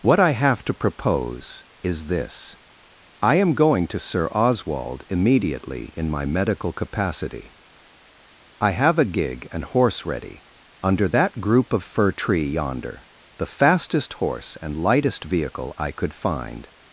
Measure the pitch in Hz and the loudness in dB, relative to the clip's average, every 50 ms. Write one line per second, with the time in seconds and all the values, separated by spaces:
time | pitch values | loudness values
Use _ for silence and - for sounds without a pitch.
0 | - 107 151 208 190 165 135 107 139 139 123 - - - 113 - - 104 - - | 6 4 6 6 6 4 4 4 2 2 2 2 0 -4 -4 0 -2 -2 -2 0
1 | - 117 90 69 62 60 60 64 - - - - - - - - - 92 87 78 | 0 2 2 2 0 -4 -6 -8 -10 -14 -14 -16 -18 -20 -18 -6 -4 -4 -4 -2
2 | 78 76 90 82 60 53 - - - - - - - - - - - - - - | -2 -2 -2 -2 -2 -6 -10 -14 -14 -14 -16 -18 -20 -20 -20 -20 -20 -20 -20 -20
3 | - - - - - 110 139 180 202 175 139 113 151 156 139 95 87 - - 90 | -20 -20 -6 0 2 4 4 4 4 2 4 4 4 4 4 4 2 0 -2 -6
4 | - - - 92 80 - - 107 113 123 123 104 - 85 76 67 64 64 64 67 | -6 -2 -2 0 0 0 0 2 2 2 2 0 -2 -4 -4 -4 -4 -6 -8 -10
5 | - - 95 90 92 117 135 123 98 82 69 64 - - 67 60 57 - - 82 | -8 -4 0 2 4 4 4 4 2 0 -4 -4 -8 -8 -8 -8 -8 -8 -6 -4
6 | 82 78 76 71 71 71 76 90 98 110 101 - - 87 - - - - - 110 | -4 -2 -2 -2 -2 0 0 0 0 0 -2 -2 -2 -6 -4 -4 -8 -6 -4 -2
7 | 98 92 - - 80 - - 57 - - - - - - - - - - - - | -2 -2 -2 -4 -6 -8 -8 -12 -16 -18 -20 -20 -20 -20 -20 -20 -20 -20 -20 -20
8 | - - - - - - - - - - - - 110 104 90 87 135 160 160 165 | -20 -20 -20 -20 -20 -20 -20 -20 -20 -20 -6 0 0 0 2 4 2 4 4 4
9 | 143 101 80 101 78 65 62 64 - - - 85 73 - - 123 127 113 - - | 2 2 2 -2 -2 -2 -4 -8 -12 -8 -8 -8 -8 -2 2 2 2 2 2 -2
10 | - 82 69 60 53 50 50 - - - - - - - - - - 95 95 90 | -6 -6 -6 -6 -8 -12 -16 -18 -20 -20 -20 -20 -20 -20 -14 -2 0 0 2 2
11 | 104 90 113 123 170 202 - 120 92 101 113 127 123 - 127 98 - - - - | 2 2 2 2 2 0 -2 -4 0 2 2 2 4 2 -2 -2 -2 -4 0 2
12 | 104 98 90 - - - 101 82 76 71 73 80 76 67 65 64 58 62 - - | 2 2 2 0 -2 0 0 2 0 0 -2 -2 -2 -2 -4 -6 -8 -10 -12 -12
13 | - - - - - - - - 85 - - - 139 147 180 170 - - - 151 | -18 -20 -20 -20 -20 -20 -8 -8 -8 -8 0 2 4 4 4 2 0 0 0 -2
14 | - - - - 101 76 64 58 - - - - - 78 73 78 82 95 120 143 | -2 -2 -4 -2 -2 -2 -2 -4 -8 -12 -12 -10 -8 -6 -4 0 2 2 2 4
15 | 139 131 - - - 78 90 85 76 65 - - 65 69 - - 76 73 69 - | 2 0 -2 -4 -4 -2 0 0 0 -2 -6 -8 -8 -8 -6 -6 -6 -6 -4 -4
16 | - 82 - - - 101 80 65 58 55 58 58 57 - - - - - | -4 -6 -4 -4 -4 -2 -2 -2 -6 -8 -10 -12 -14 -16 -20 -20 -20 -20